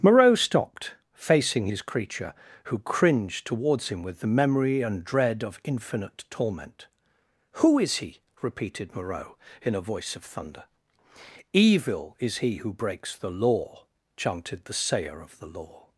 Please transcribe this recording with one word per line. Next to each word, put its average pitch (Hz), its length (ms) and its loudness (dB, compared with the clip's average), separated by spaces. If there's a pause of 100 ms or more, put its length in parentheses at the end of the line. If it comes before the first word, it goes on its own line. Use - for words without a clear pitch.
Moreau 247 300 8
stopped, - 600 0 (180)
facing 127 540 2
his 101 160 -4
creature, - 500 -8 (320)
who 113 140 -4
cringed 113 680 2
towards 127 440 -2
him 92 120 -6
with 90 200 -10
the 107 100 -2
memory 135 500 2
and 104 220 -4
dread 117 400 0
of 107 220 -10
infinite 113 640 -6
torment. 95 580 -6 (760)
"Who 302 160 6
is 190 180 0
he?" - 220 -10 (220)
repeated 107 540 -6
Moreau, 90 420 -8 (240)
in 113 140 0
a 92 140 -4
voice - 260 -8
of - 80 -14
thunder. 80 400 -12 (880)
"Evil 131 680 2
is 120 160 -2
he 117 200 -2
who 107 140 -6
breaks 95 460 -6
the 95 140 -8
Law," 104 560 0 (280)
chanted 87 520 -6
the - 120 -8
Sayer 80 400 -4
of - 200 -20
the - 80 -16
Law. 80 400 -16 (120)